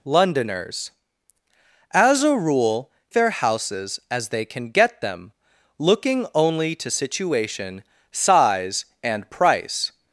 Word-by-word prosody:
Londoners, 140 - 0 1.0
as 275 +3 +6
a 300 -1 +4
rule, 130 - 0 0.2
their 230 -1 +3
houses 100 - -3
as 125 -4 -3
they 110 0 -4
can 120 -2 -10
get 235 - +3
them, 90 -2 -8 0.5
looking 235 - +2
only 160 +1 +1
to 125 - -8
situation, 110 - -3 0.3
size, 95 +1 +3 0.2
and 110 -4 -4
price. - - +1
130 Hz, 105 wpm, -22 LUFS, 110-180 Hz, 1.0 s, as